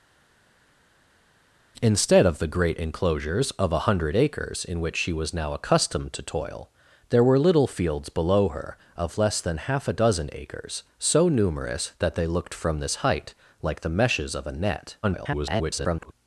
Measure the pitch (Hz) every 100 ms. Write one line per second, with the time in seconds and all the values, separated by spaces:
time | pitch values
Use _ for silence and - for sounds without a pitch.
0 | _ _ _ _ _ _ _ _ _ _
1 | _ _ _ _ _ _ _ - 113 104
2 | - 190 95 80 80 90 85 - 82 -
3 | 90 76 73 95 139 - 95 80 - 95
4 | 80 92 147 - - - - 85 82 -
5 | - 80 78 85 76 73 - 160 - -
6 | 69 - - - - - - _ _ _
7 | _ 120 123 135 170 165 127 - 85 73
8 | - - 82 101 101 71 - - _ -
9 | 85 - 107 - 90 80 - 139 - 95
10 | 113 85 73 - - - - - _ _
11 | - 151 180 131 101 73 62 62 - _
12 | 85 - 82 85 - - 82 78 71 -
13 | 139 78 - _ _ _ 80 73 85 85
14 | 123 - 69 71 71 69 101 78 - -
15 | 104 90 - 73 73 95 78 - 82 82
16 | - _